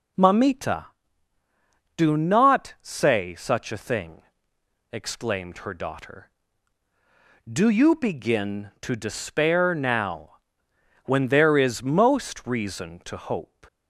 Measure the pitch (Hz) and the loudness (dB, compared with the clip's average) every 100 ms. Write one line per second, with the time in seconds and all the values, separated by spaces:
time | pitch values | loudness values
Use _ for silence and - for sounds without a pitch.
0 | _ - 190 208 277 262 - 85 - _ | _ 4 4 6 2 0 -4 -4 -8 _
1 | _ _ _ _ _ _ _ _ _ - | _ _ _ _ _ _ _ _ _ 0
2 | 160 151 160 214 269 262 - - - - | 0 2 2 4 4 4 -2 -20 -16 0
3 | 156 113 90 85 - 120 - 110 - 113 | 2 2 -2 -12 -2 -2 -2 -12 -4 -6
4 | 82 80 _ _ _ _ _ _ _ 117 | -6 -18 _ _ _ _ _ _ _ -12
5 | - - 117 98 90 87 110 90 87 78 | -10 -8 -4 -4 -6 -12 -12 -10 -10 -10
6 | - - _ _ _ _ _ _ _ _ | -18 -20 _ _ _ _ _ _ _ _
7 | _ _ _ _ - 113 226 214 302 320 | _ _ _ _ -10 0 2 4 4 4
8 | 233 147 113 110 101 101 101 _ - 120 | -2 -4 -2 0 -2 -6 -12 _ -8 -6
9 | 107 - - - 156 175 180 165 131 120 | -6 -10 -6 0 2 2 0 0 -2 -2
10 | 101 80 76 _ _ _ _ _ _ _ | -2 -8 -14 _ _ _ _ _ _ _
11 | - 135 131 139 156 147 131 110 127 160 | -2 0 2 4 4 4 2 -2 -2 2
12 | 240 285 - - 117 123 101 - 85 87 | 4 2 -4 -12 -6 -4 -4 -8 -12 -14
13 | - 98 - 110 - _ - _ | -14 -14 -8 -8 -8 _ -20 _